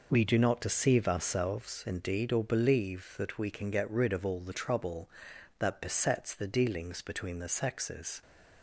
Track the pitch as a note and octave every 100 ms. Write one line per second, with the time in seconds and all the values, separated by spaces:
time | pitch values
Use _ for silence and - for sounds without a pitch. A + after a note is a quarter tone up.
0 | _ B2+ G#2 A2+ A#2+ A#2 G#2 - C#3 B2
1 | G#2 F2 - F#2+ F2+ A2 - - - F2+
2 | F#2+ G2 A#2+ A#2 G#2+ A2+ A#2+ C3 F#2+ F#2
3 | - - G2+ - G#2 - G2+ G2+ G2+ A2
4 | B2 F#2 G2 F2+ F2+ - - A#2+ F2+ E2
5 | - - - - - _ G2+ - - -
6 | D3 B2 - - G2+ B2 B2 F2 E2+ F2+
7 | - - F#2 F2 F2 - C3 - - E2
8 | E2+ - - - - -